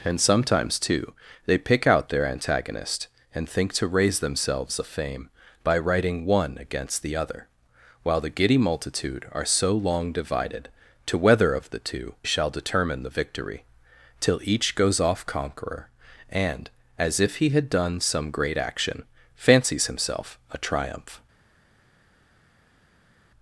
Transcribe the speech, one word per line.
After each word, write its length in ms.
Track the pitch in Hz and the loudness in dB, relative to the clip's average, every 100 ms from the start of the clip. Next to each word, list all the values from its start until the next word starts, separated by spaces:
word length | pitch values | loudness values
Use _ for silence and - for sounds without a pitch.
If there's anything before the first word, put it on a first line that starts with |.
And 160 | 87 87 | -2 2
sometimes 600 | - 104 123 87 58 - | 4 4 4 0 0 -4
too 340 | - 78 - - - - | -2 -2 -2 -14 -20 -10
they 120 | - 113 | 0 0
pick 300 | - 123 135 | 4 2 4
out 220 | 90 - | 2 2
their 160 | 71 | -2
antagonist 800 | 69 64 - 69 - 53 - - - _ _ | -2 -4 -2 -2 -4 -10 -8 -8 -10 _ _
and 140 | 80 80 | -8 -4
think 260 | - 92 | -2 -2
to 140 | - 95 | -2 0
raise 320 | 92 98 87 | 2 2 2
themselves 600 | 76 67 - 67 67 - | -2 -2 -2 -4 -4 -6
a 40 | |
fame 460 | - - 71 65 - _ - _ | -6 -6 -6 -8 -12 _ -20 _
by 140 | - 85 | 0 2
writing 480 | 82 92 90 85 | 2 0 0 -2
one 320 | 85 101 76 65 | 2 2 0 -6
against 440 | 71 67 67 - | -8 -8 -6 -6
the 120 | 73 | -4
other; 340 | 78 76 - - _ _ _ - _ | -4 -4 -8 -14 _ _ _ -20 _
while 180 | 85 80 | -2 0
the 120 | 76 | -2
giddy 260 | - 101 131 | 0 4 4
multitude 680 | 98 80 - - 69 65 - | 4 0 -4 -6 -6 -8 -8
are 140 | - | -6
so 280 | - - 95 | 0 2 2
long 380 | 107 92 85 87 | 2 2 0 -2
divided 580 | 82 78 65 64 - - _ - _ | -4 -2 -4 -4 -8 -14 _ -20 _
to 140 | - 87 | -4 4
whether 340 | 98 113 87 | 8 8 6
of 160 | 67 - | 2 -4
the 80 | - | -10
two 380 | - 67 58 - - | -8 -8 -10 -10 -4
shall 240 | - 76 | 0 0
determine 540 | 71 - 95 87 67 | -2 -2 0 0 -2
the 60 | 67 | -4
victory, 540 | - 76 - 50 52 _ _ _ - - _ | -4 -4 -6 -8 -10 _ _ _ -20 -20 _
till 220 | - 87 | 0 0
each 320 | - 110 - - | 0 0 0 2
goes 240 | 98 92 | 2 4
off 260 | 85 95 - | 2 0 -4
conqueror, 600 | 76 71 - - - - _ - - - | -6 -6 -8 -10 -10 -12 _ -20 -20 -6
and, 420 | 95 92 65 - _ _ - | -2 -2 -4 -12 _ _ -2
as 240 | 85 87 | 0 2
if 160 | 101 - | 0 2
he 120 | 156 | 2
had 200 | 147 139 | 2 0
done 320 | 92 87 87 | 0 0 -2
some 280 | - 82 76 | -2 -2 -4
great 280 | 73 73 78 | -2 -2 -2
action, 460 | 62 - - - - _ _ - | -4 -4 -6 -6 -14 _ _ 0
fancies 480 | - 127 - - - | 6 6 6 -2 -4
himself 520 | 64 - - - - _ | -4 -6 -6 -10 -20 _
a 60 | - | -10
triumph. 640 | - 71 67 - - - _ _ _ _ _ _ _ _ _ _ _ _ _ _ _ _ _ _ _ _ _ _ | -4 -2 -4 -8 -14 -20 _ _ _ _ _ _ _ _ _ _ _ _ _ _ _ _ _ _ _ _ _ _